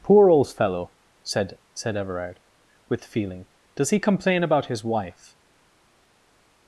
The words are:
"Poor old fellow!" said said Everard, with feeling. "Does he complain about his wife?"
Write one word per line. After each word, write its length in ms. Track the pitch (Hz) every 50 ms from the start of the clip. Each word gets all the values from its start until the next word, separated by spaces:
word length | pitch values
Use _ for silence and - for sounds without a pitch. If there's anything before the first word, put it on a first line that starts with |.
| -
"Poor 280 | - 196 208 202 185
old 180 | 170 147 123 -
fellow!" 440 | - - 113 95 92 90 87 - _ _ _ _ _ _
said 380 | _ - - 113 101 92 - _ _ _ _
said 200 | - - 117 101
Everard, 440 | 101 98 95 90 90 87 90 - _ _ _ _ _ _ _ _ _ _ _
with 160 | 123 - -
feeling. 400 | - - 113 101 95 92 90 101 _ _ _ _ _ _
"Does 160 | - 143 -
he 80 | 214 202
complain 420 | - 214 196 185 - 190 185 175
about 240 | 175 156 151 143 135
his 180 | - 127 110 107
wife?" 520 | 113 113 107 98 87 - _ - - _ _ _ _ _ _ _ _ _ _ _ _ _ _ _ _ _ _ _ _ _ _ _ _ _ _ _